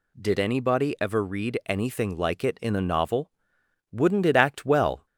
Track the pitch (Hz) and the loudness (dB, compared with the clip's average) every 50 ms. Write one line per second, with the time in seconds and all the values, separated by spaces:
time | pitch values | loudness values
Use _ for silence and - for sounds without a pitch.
0 | _ _ _ - 95 104 95 98 98 104 120 131 123 127 123 131 139 147 - _ | _ _ _ -6 -2 0 0 2 0 0 0 0 0 0 0 0 0 -2 -2 _
1 | - 101 107 110 101 90 98 101 104 120 120 - _ - 98 95 110 127 - - | -4 -2 0 -2 -2 -2 -4 -4 -4 -4 -6 -6 _ -4 -2 -2 -2 -4 -2 -4
2 | 117 101 90 80 87 85 87 _ - 131 - - - 117 104 98 95 87 85 80 | -4 -4 -2 -2 -2 -2 -2 _ -2 -4 -4 -4 -4 -2 -2 0 0 0 2 0
3 | 82 - 117 127 156 _ _ _ _ _ _ _ _ _ _ _ _ _ - 107 | 0 0 -2 -4 -4 _ _ _ _ _ _ _ _ _ _ _ _ _ -2 0
4 | 143 175 196 202 180 165 131 131 127 143 _ - - 127 147 147 117 73 65 - | 0 2 2 2 2 4 6 4 4 4 _ -8 0 2 2 4 4 0 -2 -4
5 | _ _ _ | _ _ _